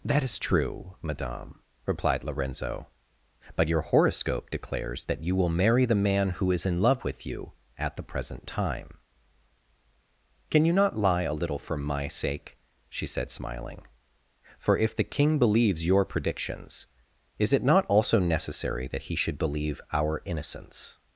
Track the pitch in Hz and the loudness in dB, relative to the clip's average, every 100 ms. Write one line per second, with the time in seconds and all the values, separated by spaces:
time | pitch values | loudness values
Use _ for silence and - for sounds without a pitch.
0 | 113 135 131 - - 87 65 50 90 - | 2 0 2 0 2 2 2 -4 -12 -8
1 | 80 71 64 55 50 - _ _ - 85 | -6 -4 -6 -6 -10 -16 _ _ -4 0
2 | 80 67 67 69 67 67 64 50 - _ | 0 0 -2 -2 -2 -2 -4 -6 -10 _
3 | _ _ _ _ - - 80 80 - 135 | _ _ _ _ -8 -2 2 2 2 2
4 | 175 - - 62 - 71 - 64 57 62 | 4 2 0 -2 -4 -10 -4 -6 -4 -6
5 | - 69 82 92 87 85 101 123 123 104 | -4 -4 0 2 2 2 2 4 4 2
6 | 101 98 98 90 92 90 95 87 110 135 | 4 2 0 0 0 2 0 2 2 2
7 | 73 - - 57 - _ _ - 76 - | -2 -6 -8 -8 -10 _ _ -6 -6 -6
8 | - 69 - 64 - - 92 58 50 - | -6 -6 -6 -6 -6 -4 -2 -4 -8 -20
9 | _ _ _ _ _ _ _ _ _ _ | _ _ _ _ _ _ _ _ _ _
10 | _ _ _ _ _ 151 160 185 196 107 | _ _ _ _ _ 2 4 2 0 2
11 | 101 90 85 76 73 73 - 76 71 71 | 2 2 0 -2 -2 -4 -4 -4 -2 -2
12 | 71 - 73 73 - _ _ _ _ - | -2 0 0 -4 -10 _ _ _ _ -6
13 | 71 - - - 57 58 55 - - _ | -2 -2 -2 -4 -6 -6 -8 -12 -18 _
14 | _ _ _ _ - - - 85 110 - | _ _ _ _ -20 -6 0 2 2 0
15 | 104 - 147 156 120 107 113 80 82 95 | -4 0 2 4 4 6 4 2 2 2
16 | 95 - 73 - - 50 - - - _ | 2 -2 -2 -2 -6 -6 -6 -6 -8 _
17 | _ _ _ - 104 123 123 175 - 104 | _ _ _ -2 2 2 4 2 4 4
18 | - 107 90 80 - - 69 58 65 69 | 6 2 4 2 2 0 -2 -2 -4 -6
19 | - - - 73 80 73 76 73 - 76 | -4 -2 -2 0 -2 0 -2 -4 -4 -2
20 | 78 78 - 80 - 57 50 - - - | 0 -2 -4 -2 -2 -4 -6 -6 -6 -8
21 | _ | _